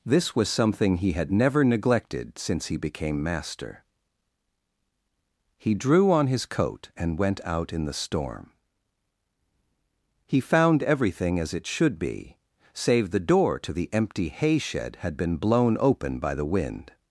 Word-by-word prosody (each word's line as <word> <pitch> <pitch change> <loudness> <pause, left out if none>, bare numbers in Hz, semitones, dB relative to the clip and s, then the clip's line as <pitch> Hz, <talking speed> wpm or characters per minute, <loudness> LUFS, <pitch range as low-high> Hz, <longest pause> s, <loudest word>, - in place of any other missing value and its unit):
This 165 +8 +2
was 110 -4 +2
something 105 -5 +2
he 95 +1 0
had 85 +1 -4
never 135 +8 +4
neglected 115 - 0
since - - -3
he - - -4
became 75 -2 -5
master. 80 -1 -6 1.7
He 110 - 0
drew 170 - +5
on 150 -5 +4
his 130 -3 -1
coat - - -4
and 85 -2 -4
went 100 -1 0
out 85 -1 -4
in 80 -2 -4
the 70 - -6
storm. - - -5 1.7
He 140 - +2
found 160 +3 +4
everything 90 - 0
as 80 -2 -5
it - - -6
should - - +1
be, - - -7 0.4
save 115 -7 +1
the 100 - +1
door 85 - +3
to - - -8
the 85 -1 -4
empty 105 -5 -1
hay 155 +1 +1
shed 140 - -5
had - - -6
been 85 -2 -2
blown 115 +2 +3
open 70 - +1
by 70 - -3
the 75 +1 -4
wind. - - -4
105 Hz, 155 wpm, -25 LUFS, 85-130 Hz, 1.7 s, drew